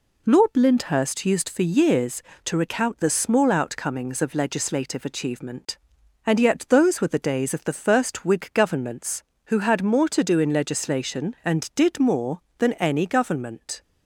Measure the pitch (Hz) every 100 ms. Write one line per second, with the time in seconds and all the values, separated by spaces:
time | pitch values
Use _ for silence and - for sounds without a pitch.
0 | _ _ - 311 440 262 262 247 - 135
1 | 135 - 190 190 - - 175 214 330 147
2 | 123 - - - - 165 165 - 233 -
3 | 160 - - 247 277 175 - - 151 131
4 | 127 131 147 151 139 139 - 143 131 135
5 | 139 - 131 120 127 123 - - _ _
6 | _ _ - 220 233 - - 254 349 -
7 | 180 151 151 131 135 160 - - - 226
8 | 254 - 170 190 - - 214 147 123 117
9 | - - _ _ - 220 202 220 196 247
10 | 311 - 196 165 151 147 143 151 - 135
11 | 131 135 160 - 170 160 - - 339 -
12 | 254 147 120 160 _ _ 240 - 170 143
13 | 180 254 247 151 120 113 - - _ _